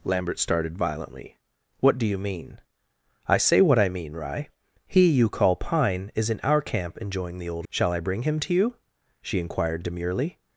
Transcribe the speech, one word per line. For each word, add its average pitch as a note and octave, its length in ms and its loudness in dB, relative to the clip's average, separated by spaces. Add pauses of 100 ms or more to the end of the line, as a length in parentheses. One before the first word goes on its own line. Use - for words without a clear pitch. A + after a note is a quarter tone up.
Lambert F#2 360 -2
started E2 380 -2
violently. D#2 600 -6 (420)
"What C3 200 4
do A#2 80 0
you G2+ 100 -2
mean?" F#2+ 420 -8 (680)
"I G2 100 4
say F3 240 4
what D3+ 160 6
I G#2 100 4
mean, F2 260 -6
rye. D#2 360 -6 (380)
He F#3 180 6
you C3 240 4
call F#2+ 260 4
Pine G2 600 -2
is G#2+ 120 0
in A2+ 120 -2
our D3 240 0
camp F2 340 -4
enjoying F#2 400 -6
the F2 120 -6
old. E2 200 -6
Shall F2+ 240 0
I E2+ 80 -2
bring F#2+ 220 -2
him D3+ 180 -2
to - 120 -4
you?" G#3 220 0 (460)
she - 180 -4
inquired E2+ 460 -2
demurely. F2+ 560 -4 (160)